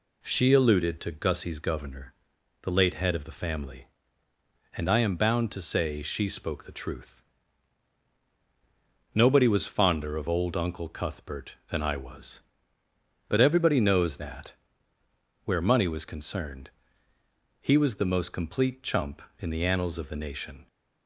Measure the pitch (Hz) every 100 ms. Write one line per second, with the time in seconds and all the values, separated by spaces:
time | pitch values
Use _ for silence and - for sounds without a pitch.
0 | _ _ - - 127 135 127 98 85 80
1 | - 76 95 87 87 78 - 78 71 67
2 | 67 _ _ _ _ _ - 90 92 -
3 | 92 85 73 - 85 78 67 65 - _
4 | _ _ _ _ _ _ _ - 87 113
5 | 110 85 107 120 113 101 - 95 80 73
6 | 73 - 101 - 82 73 - 73 - 65
7 | - - _ _ _ _ _ _ _ _
8 | _ _ _ _ _ _ _ _ _ _
9 | _ 110 123 135 127 101 - - 95 82
10 | 76 78 76 87 90 87 87 - 82 -
11 | 82 - - 71 - - _ 82 76 73
12 | 67 71 - - _ _ _ _ _ _
13 | _ _ _ 104 135 170 160 147 101 95
14 | 87 78 76 - - _ _ _ _ _
15 | _ _ _ _ - 90 92 123 92 80
16 | - 78 - 95 76 69 67 _ _ _
17 | _ _ _ _ _ _ - 147 143 107
18 | 92 92 85 - 82 - 131 127 - 95
19 | 71 76 - _ 87 80 87 92 90 85
20 | 73 76 76 71 - 69 - _ _ _